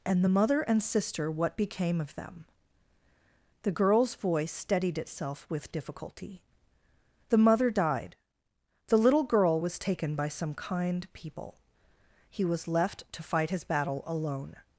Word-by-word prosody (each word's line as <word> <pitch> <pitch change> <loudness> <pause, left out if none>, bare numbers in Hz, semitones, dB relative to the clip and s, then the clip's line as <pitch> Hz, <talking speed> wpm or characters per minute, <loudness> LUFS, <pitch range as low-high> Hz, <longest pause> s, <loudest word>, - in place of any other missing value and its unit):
"And 185 -1 +2
the 190 - +4
mother 215 +10 +4
and 225 -5 +2
sister 190 -8 0
what 165 +2 -2
became 185 -5 -1
of 150 -1 -8
them?" 170 -4 -13 1.2
The 205 - 0
girl's 215 +7 +3
voice 165 -4 -1
steadied 180 -4 -1
itself 140 -2 -6
with 155 -3 -6
difficulty. 160 +5 -11 0.9
"The 230 - +5
mother 225 +3 +6
died. 190 -9 -1 0.7
The 225 - +6
little 260 +7 +5
girl 190 -10 +3
was 175 +1 -3
taken 170 -5 -3
by 145 0 -2
some 150 0 -5
kind 180 0 -4
people. 155 -3 -13 0.7
He 200 - -3
was 170 -1 -2
left 170 +3 -1
to 165 - -9
fight 160 0 -1
his 185 -5 -3
battle 140 -1 -2
alone." 155 -4 -5
180 Hz, 145 wpm, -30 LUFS, 160-205 Hz, 1.2 s, mother